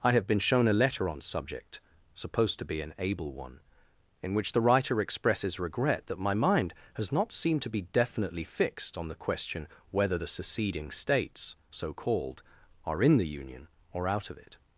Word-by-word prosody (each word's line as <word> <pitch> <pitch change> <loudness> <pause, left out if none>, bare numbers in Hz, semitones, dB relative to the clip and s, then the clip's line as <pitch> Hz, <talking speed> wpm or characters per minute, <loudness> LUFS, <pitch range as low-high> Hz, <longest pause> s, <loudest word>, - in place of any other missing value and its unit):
I 125 0 +5
have 120 -5 +4
been 105 0 +2
shown 120 +4 +5
a 110 - +5
letter 115 -3 +3
on 75 -5 -6
subject, - - -5 0.4
supposed 110 -5 0
to - - -7
be 80 - -4
an 75 +1 -10
able 90 -6 -3
one, 65 -2 -13 0.6
in 95 - -4
which 105 0 +1
the 120 - +3
writer 125 0 +5
expresses 105 - +1
regret - - -1
that - - -5
my 100 +1 0
mind 105 - +3 0.2
has 110 -4 -4
not 210 +3 +1
seemed 160 -3 +2
to 120 - -4
be 110 -3 -3
definitely 95 -4 0
fixed - - -2
on 85 -1 -6
the 80 - -11
question - - -3 0.2
whether 100 -2 +2
the 85 -2 -4
seceding 95 -9 -1
States, - - -1
so - - -4
called, 65 - -3 0.4
are - - -1
in 150 +2 +8
the 95 - +2
Union 70 -2 -11 0.2
or 90 0 -3
out 100 +1 -1
of - - -13
it. - - -21
100 Hz, 190 wpm, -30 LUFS, 80-115 Hz, 0.6 s, in